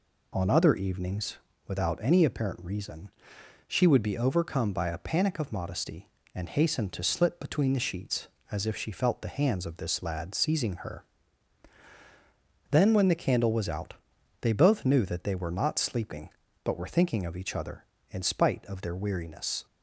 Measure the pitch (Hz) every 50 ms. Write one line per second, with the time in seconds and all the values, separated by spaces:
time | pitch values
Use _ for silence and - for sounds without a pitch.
0 | _ _ _ _ _ _ - 95 92 92 120 160 175 120 - - 98 95 87 92
1 | 90 90 98 104 - - - - _ _ _ _ _ - 98 95 90 82 80 -
2 | - 120 170 185 170 127 - - 117 98 - - 87 85 101 104 98 - 78 80
3 | 87 - _ _ - - - - - - - _ _ _ - - 185 175 147 123
4 | 101 107 95 - 120 131 143 170 165 - - 143 117 104 92 87 87 87 85 -
5 | _ - - 170 196 196 - - 147 - 117 98 90 92 90 - - - 90 82
6 | - _ _ _ _ _ _ 92 90 - - 139 160 156 - - 107 92 - -
7 | - - - - 175 170 - _ - - - - 143 135 135 131 - - - 90
8 | 95 - - - - - _ _ _ _ - 101 98 110 104 - - 117 104 -
9 | 127 123 110 _ - 95 - - 147 139 101 90 92 85 78 - 87 82 - -
10 | 92 85 80 80 80 90 - - - - 160 151 131 104 87 - - - - -
11 | - _ _ _ _ _ _ _ _ _ _ _ - - _ - - - - -
12 | - - - - _ _ _ _ _ _ _ _ _ _ - 151 190 220 220 208
13 | 196 185 170 - - - 127 120 117 113 110 113 98 90 78 80 82 - - _
14 | _ _ _ _ _ _ _ _ - 117 107 101 151 196 220 - - 127 143 135
15 | 101 90 92 85 _ 101 95 90 90 85 87 95 123 151 - - - - - 120
16 | 107 _ - 78 82 90 _ _ _ _ _ _ _ - - - 87 - - 170
17 | 180 170 - 104 90 85 82 92 92 - - 85 78 - - - _ _ _ _
18 | _ _ - 95 87 - - - - 139 98 - - - 101 92 - 87 87 92
19 | 101 104 98 87 82 82 73 - - - - - - _ _ _